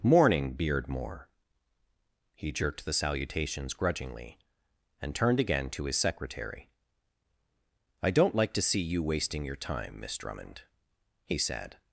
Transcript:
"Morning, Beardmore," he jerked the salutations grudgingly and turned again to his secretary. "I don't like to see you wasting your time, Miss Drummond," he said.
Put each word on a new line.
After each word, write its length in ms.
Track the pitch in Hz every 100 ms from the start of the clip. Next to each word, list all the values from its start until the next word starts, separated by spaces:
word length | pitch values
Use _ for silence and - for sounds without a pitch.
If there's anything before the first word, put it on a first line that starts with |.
"Morning, 500 | 117 170 143 80 67
Beardmore," 720 | 64 80 69 65 65 55 - - _ _ _ _ _ _ _ _ _ _
he 180 | _ 78
jerked 340 | 71 76 -
the 80 | -
salutations 800 | 73 76 71 67 80 76 - 67
grudgingly 640 | - 90 82 64 58 57 - _ _ _ _ _ _
and 140 | 71
turned 260 | 71 117 123
again 300 | 104 71 65
to 160 | -
his 100 | 71
secretary. 760 | - 95 - 69 - 55 55 - _ _ _ _ _ _ _ _ _ _ _ _ _
"I 80 | 95
don't 280 | 92 185
like 180 | 110 110
to 80 | -
see 200 | - 104
you 220 | 82 87
wasting 420 | 78 78 - 76
your 120 | 69 69
time, 420 | - 67 50 50
Miss 180 | 55 -
Drummond," 460 | 53 50 50 - - _ _ _ _ _
he 120 | _ 78
said. 420 | - 58 50 - _